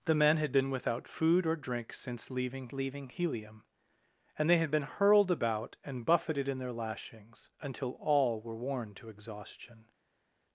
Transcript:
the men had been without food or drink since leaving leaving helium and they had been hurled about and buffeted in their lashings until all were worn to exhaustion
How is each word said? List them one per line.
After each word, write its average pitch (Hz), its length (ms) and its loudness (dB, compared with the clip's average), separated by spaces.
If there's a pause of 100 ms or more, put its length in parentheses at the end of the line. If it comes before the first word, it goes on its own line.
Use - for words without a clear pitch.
the 160 100 4
men 151 220 6
had 151 140 0
been 135 200 4
without 131 380 -2
food 165 380 2
or 160 100 0
drink 123 360 -4
since - 380 -6
leaving 127 420 -4
leaving 135 380 -4
helium 110 560 -4 (720)
and 156 120 2
they 170 80 8
had 160 140 2
been 151 120 2
hurled 202 480 4
about 113 520 0
and 127 220 -6
buffeted 143 420 2
in 135 120 -2
their 127 120 -4
lashings 113 760 -8 (120)
until 135 380 -4
all 139 420 2
were 113 140 -6
worn 117 400 -4
to 113 140 -12
exhaustion 107 760 -12 (680)